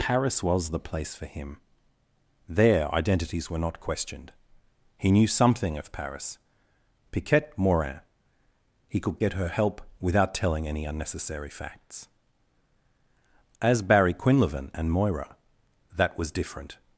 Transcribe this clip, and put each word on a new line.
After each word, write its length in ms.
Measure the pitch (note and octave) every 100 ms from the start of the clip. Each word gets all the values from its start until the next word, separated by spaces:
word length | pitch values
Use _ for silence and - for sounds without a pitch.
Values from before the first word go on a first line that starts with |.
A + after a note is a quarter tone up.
Paris 400 | - B2+ C3+ -
was 300 | F2 F2+ E2
the 180 | D#2+ -
place 240 | D#2+ D2
for 140 | - D2+
him. 340 | D#2 C#2+ D2 _ _ _ _ _ _ _ _ -
There 440 | E2+ A2+ F#2 D2
identities 580 | E2 E2 F#2+ D#2+ E2+ -
were 120 | E2
not 160 | E2 -
questioned. 540 | - D#2+ - - - _ _ - _ _ _ _
He 140 | G2
knew 160 | G2+ G#2+
something 500 | - A#2+ A#2 F#2 D2+
of 140 | -
Paris. 480 | - C#2+ C#2 - - _ _ _ _ _ _ _
Piquette 440 | G2+ - D3 D3+
Morin! 440 | - F#2+ E2+ C#2+ C#2 _ _ _ _ _ _ _ _ _
He 100 | G#2
could 200 | G#2+ E2+
get 160 | G#2
her 160 | F2 F2
help 320 | - G#2 - - -
without 360 | F#2 G2 F#2+
telling 340 | - F#2 D#2 D#2
any 160 | D2+
unnecessary 680 | D2+ D#2 D2+ D#2+ - D2+ D2
facts. 560 | - D2 - _ - - _ _ _ _ _ _ _ _ _ _ _ _ _ _ _
As 220 | A#2 A#2+
Barry 320 | F#2+ G#2 F2+
Quinlevin 560 | E2+ B2+ C3+ E2+ D2 C#2
and 200 | - D#2+
Moira, 420 | F2 G#2 D2+ - - _ _ _ _ _ E2
that 200 | F2+ -
was 140 | D#2+
different. 480 | - - - C2+ - _